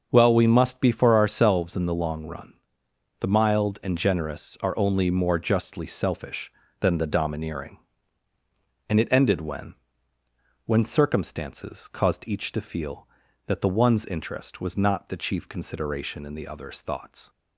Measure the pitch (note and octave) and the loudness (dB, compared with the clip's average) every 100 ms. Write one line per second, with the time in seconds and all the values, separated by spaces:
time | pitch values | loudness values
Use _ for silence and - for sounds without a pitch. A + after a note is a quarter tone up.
0 | _ A#2+ A#2+ A#2 A2+ A#2 B2+ - B2+ - | _ 4 6 6 6 4 2 2 0 4
1 | A#2+ A2 G#2+ - A2+ F#2 E2+ F#2+ F2 E2+ | 4 4 2 4 4 4 -2 -4 -2 -2
2 | E2 D#2+ D#2 E2 - _ _ _ _ _ | -2 -4 -8 -12 -14 _ _ _ _ _
3 | _ _ F#2+ G#2+ G#2+ G#2+ G#2 G2+ G2 F2 | _ _ 0 2 4 2 0 -4 -4 0
4 | G2+ F2+ D#2 D2+ - - F#2+ G2+ G2+ F#2+ | 0 0 -2 -8 -12 -6 -4 0 0 2
5 | F#2 F#2 F2+ E2+ - F#2+ - - D#2+ - | 2 2 2 0 0 -2 -2 -10 -8 -4
6 | G2 E2+ - - - _ _ _ G2 E2+ | -2 -4 -8 -12 -14 _ _ _ 0 0
7 | D#2+ E2 D#2 D2+ D#2+ D2+ C2+ G2 _ _ | 0 0 -2 -4 -6 -8 -10 -18 _ _
8 | _ _ _ _ _ _ _ _ - G#2+ | _ _ _ _ _ _ _ _ 0 0
9 | A2+ C3 C3 E2+ D#2 C#2+ - - _ _ | 4 2 4 0 -2 -8 -12 -20 _ _
10 | _ _ _ _ _ _ - A2+ A2 - | _ _ _ _ _ _ 0 2 2 2
11 | C#3+ G#2 - - C#2+ - - - - - | 2 2 -2 -6 -8 -10 -14 -14 -18 0
12 | F#2+ - - G2+ - A2 - F2 D2 C#2 | 0 0 -4 -6 -4 -6 -4 -6 -6 -8
13 | _ _ _ _ - G2 G2 F#2+ A#2+ A2 | _ _ _ _ -4 0 2 4 4 4
14 | - E2+ - D#2 - - F#2 - G2+ G2 | 0 -6 -6 -10 -12 -8 -4 0 0 0
15 | _ F2+ - F2+ - - E2 - D2+ C#2+ | _ -8 -4 -6 -6 -10 -8 -6 -6 -6
16 | C#2+ D2+ D2 D2+ D2 D2 C#2 - - C#2+ | -8 -10 -10 -10 -10 -12 -12 -12 -8 -8
17 | - - - _ _ | -10 -18 -18 _ _